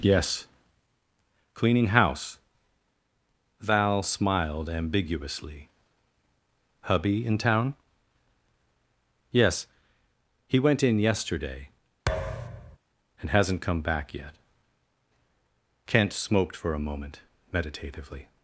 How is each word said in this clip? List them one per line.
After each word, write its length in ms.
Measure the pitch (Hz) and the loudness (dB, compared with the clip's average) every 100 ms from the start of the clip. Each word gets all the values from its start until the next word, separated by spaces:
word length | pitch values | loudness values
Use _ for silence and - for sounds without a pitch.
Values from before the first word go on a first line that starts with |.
"Yes 440 | 101 95 - - - _ _ _ _ _ _ _ _ _ _ | 4 4 2 -6 -12 _ _ _ _ _ _ _ _ _ _
cleaning 360 | - 117 120 110 | 0 2 4 6
house." 500 | 117 90 - - - _ _ _ _ _ _ _ _ _ _ _ _ | 6 4 0 -12 -16 _ _ _ _ _ _ _ _ _ _ _ _
Val 420 | 104 107 104 101 | 2 4 4 2
smiled 680 | 95 - 98 95 80 76 80 | -2 0 2 2 0 -4 -4
ambiguously. 1000 | 82 82 98 80 80 71 - 78 76 76 _ _ _ _ _ _ _ _ _ _ _ | -4 0 -2 0 -4 -6 -12 -12 -16 -20 _ _ _ _ _ _ _ _ _ _ _
"Hubby 440 | - 92 98 101 120 | 0 0 2 -2 -2
in 100 | 107 | 0
town?" 380 | 120 110 127 - _ _ _ _ _ _ _ _ _ _ _ _ _ _ _ | 2 2 0 -8 _ _ _ _ _ _ _ _ _ _ _ _ _ _ _
"Yes 340 | 123 104 - - _ _ _ _ _ _ _ _ | 4 4 2 -10 _ _ _ _ _ _ _ _
he 140 | 131 | 2
went 240 | 143 139 | 4 4
in 160 | 131 110 | 2 4
yesterday, 680 | 107 101 - 82 73 65 69 _ _ _ - - - - - - - - _ _ _ _ | 2 0 -4 -6 -6 -10 -14 _ _ _ -4 -4 -6 -8 -10 -14 -18 -20 _ _ _ _
and 80 | 82 | 0
hasn't 320 | 104 95 90 | 2 2 -2
come 200 | - 82 | -2 -2
back 340 | 80 78 73 71 | -2 -4 -6 -14
yet." 180 | 73 - _ _ _ _ _ _ _ _ _ _ _ _ _ _ - | -14 -20 _ _ _ _ _ _ _ _ _ _ _ _ _ _ 0
Kent 260 | 117 101 | 2 2
smoked 440 | - - 104 87 - | -2 0 2 2 -4
for 180 | 85 | -6
a 60 | 76 | -4
moment 420 | 76 73 71 - _ _ _ | -4 -6 -10 -16 _ _ _
meditatively. 760 | 90 73 - 71 73 71 71 - _ | -6 -4 -10 -12 -12 -14 -16 -18 _